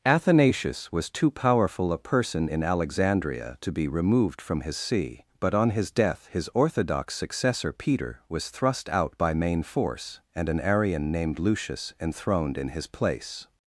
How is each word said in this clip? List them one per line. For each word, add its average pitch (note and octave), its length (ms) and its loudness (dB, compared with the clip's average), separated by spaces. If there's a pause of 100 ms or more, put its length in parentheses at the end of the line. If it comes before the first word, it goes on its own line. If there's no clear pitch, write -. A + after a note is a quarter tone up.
Athanasius C#3+ 880 4
was E2 200 -2
too - 180 2
powerful G#2 640 2
a D#2+ 60 -2
person E2+ 500 0
in D#2+ 140 0
Alexandria D#2 960 0
to F#2 100 -4
be D2+ 160 -2
removed F2+ 540 2
from D#2+ 200 -4
his D2 140 -8
see, C#2+ 500 -4 (140)
but F#2 140 0
on A2 160 2
his G#2 220 -2
death G2+ 400 0
his E2+ 240 -4
orthodox G#2 600 0
successor - 580 -2
Peter C2 560 -2
was D#2+ 200 -4
thrust - 420 -2
out E2+ 260 0
by E2+ 160 2
main E2+ 280 2
force, - 600 -4 (160)
and E2 120 -2
an D#2+ 120 0
Arian F#2 500 0
named E2 260 0
Lucius E2+ 640 -2
enthroned D#2+ 580 -2
in C2+ 120 -4
his D#2 180 -6
place. - 640 -6 (180)